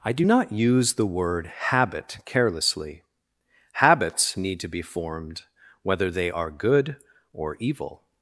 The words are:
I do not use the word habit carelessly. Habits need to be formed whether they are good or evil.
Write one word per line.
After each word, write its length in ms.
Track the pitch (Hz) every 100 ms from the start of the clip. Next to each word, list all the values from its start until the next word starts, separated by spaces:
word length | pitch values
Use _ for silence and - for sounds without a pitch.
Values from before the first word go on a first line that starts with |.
I 100 | 110
do 120 | 127
not 300 | 185 247 -
use 400 | 107 117 127 120
the 120 | -
word 420 | 104 90 87 87 82
habit 720 | - - 131 117 78 - -
carelessly. 760 | - 131 117 82 - 90 78 76 _ _ _ _ _ _ _
Habits 640 | - 143 160 85 - - -
need 220 | 95 90
to 80 | 90
be 120 | 85
formed 640 | 80 90 82 80 80 82 _ _ - _
whether 260 | 95 92 95
they 220 | 87 87
are 220 | 85 82
good 460 | 76 107 143 139 143 _ _ _
or 220 | - 78 76
evil. 440 | 117 151 69 71 _ _